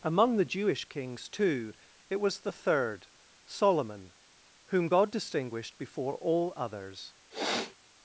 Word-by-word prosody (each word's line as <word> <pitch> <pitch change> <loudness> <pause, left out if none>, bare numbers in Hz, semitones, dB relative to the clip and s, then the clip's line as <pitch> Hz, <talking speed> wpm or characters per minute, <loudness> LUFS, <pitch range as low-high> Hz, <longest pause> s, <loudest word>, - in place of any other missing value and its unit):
Among 215 +9 +5
the 190 - +5
Jewish 195 +4 0
kings, 125 -5 -8
too, 135 - 0 0.4
it 195 - -1
was 200 -2 +1
the - - -4
third, - - 0 0.4
Solomon, 110 - +1 0.5
whom 180 -4 +2
God 190 +5 +5
distinguished 120 - -4
before 140 0 -5
all 170 +2 +1
others. 100 -5 -8
160 Hz, 120 wpm, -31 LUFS, 120-195 Hz, 0.5 s, Among